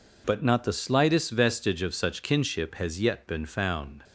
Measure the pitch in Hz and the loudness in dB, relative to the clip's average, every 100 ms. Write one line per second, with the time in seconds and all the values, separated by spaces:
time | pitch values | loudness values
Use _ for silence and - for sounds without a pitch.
0 | - - - 107 131 120 - 101 - 131 | -20 -6 -2 0 2 2 0 -4 0 4
1 | 156 160 - 113 120 117 104 85 90 - | 4 2 0 4 4 4 -2 0 -2 -2
2 | 90 - - 147 131 - 80 - 87 82 | -2 -4 0 0 0 -2 -4 -4 -4 0
3 | 113 98 - 82 78 - 95 82 69 71 | 0 0 -6 -6 -4 -2 -2 -2 -6 -14
4 | - | -20